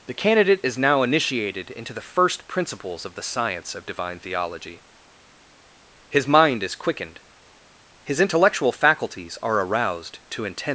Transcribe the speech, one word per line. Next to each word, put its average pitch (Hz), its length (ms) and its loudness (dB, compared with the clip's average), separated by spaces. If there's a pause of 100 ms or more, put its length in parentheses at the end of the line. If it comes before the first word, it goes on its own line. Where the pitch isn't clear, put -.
The 190 60 -8
candidate 202 500 4
is 123 140 -2
now 135 260 4
initiated 120 640 0
into - 240 -12
the 107 80 -8
first - 460 0
principles 101 580 -6
of 90 100 -10
the 98 60 -8
science 98 540 -4
of 92 100 -12
Divine 90 340 -6
Theology. 87 640 -6 (1300)
His 135 180 0
mind 147 360 4
is 92 120 -6
quickened, 85 460 -6 (800)
his 143 180 -4
intellectual 175 520 4
faculties 113 680 0
are 110 180 2
aroused 95 600 -2 (100)
to 117 140 -6
intense. 95 200 -8 (120)